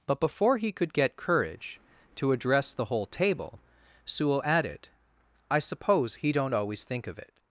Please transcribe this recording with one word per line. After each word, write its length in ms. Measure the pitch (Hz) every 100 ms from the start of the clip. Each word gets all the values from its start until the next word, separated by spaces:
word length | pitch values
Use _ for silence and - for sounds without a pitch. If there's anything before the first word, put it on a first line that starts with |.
| -
But 120 | 139
before 380 | 156 - 214 254
he 140 | 214
could 220 | - 165
get 220 | - 135
courage 640 | - - 165 85 85 - - _ - _
to 160 | - 135
address 420 | 131 123 139 139
the 120 | -
whole 200 | 110 117
table, 540 | 101 - 196 175 80 - _ _ - -
Sewell 360 | - - 147 139
added, 460 | 147 165 104 73 - _ _ _ _ _ _
"I 100 | 151
suppose 560 | - - - 190 117
he 160 | - 147
don't 220 | 147 135
always 300 | 117 104 107
think 240 | - 123 107
of 100 | 90
it." 160 | - _ _